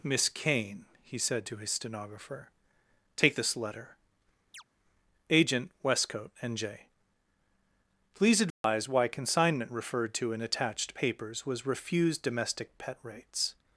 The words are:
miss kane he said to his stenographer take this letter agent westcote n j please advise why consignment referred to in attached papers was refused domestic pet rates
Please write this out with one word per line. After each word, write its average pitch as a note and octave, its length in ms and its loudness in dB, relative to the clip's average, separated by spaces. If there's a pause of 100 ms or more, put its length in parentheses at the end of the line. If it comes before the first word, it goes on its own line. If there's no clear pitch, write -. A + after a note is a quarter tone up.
miss C3+ 260 2
kane G#2+ 580 -2 (160)
he - 160 -10
said A2+ 280 -2
to A2 120 -10
his G#2+ 140 -8
stenographer G#2+ 800 -10 (680)
take D3 180 6
this - 240 -2
letter A2 400 -8 (1300)
agent D#3 420 4 (120)
westcote A2+ 580 0
n A#2+ 160 -4
j G#2+ 300 -8 (1300)
please G#3+ 260 6
advise A2 480 0
why B2+ 180 6
consignment C#3 640 2
referred A#2 440 -2
to A#2 180 -2
in A2+ 80 -4
attached - 540 -4
papers A#2 520 -4
was B2+ 200 -4
refused D#3+ 580 0
domestic A#2+ 540 -4
pet - 260 -10
rates A#2 520 -6 (220)